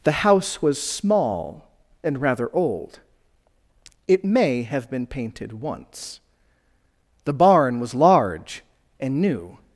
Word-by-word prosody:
The 155 -1 +1
house 200 -1 +3
was 145 -2 0
small 205 +8 -2 0.4
and 140 -5 -3
rather 125 -4 -1
old. - - -3 1.1
It 190 +1 +3
may 195 - +2
have 120 0 -6
been 130 -2 -5
painted 115 -3 -11
once. - - -11 1.0
The 145 - -2
barn 145 -7 +5
was 120 0 -7
large 130 - +3 0.4
and 135 +3 -3
new. 90 - -3
140 Hz, 115 wpm, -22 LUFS, 120-185 Hz, 1.1 s, barn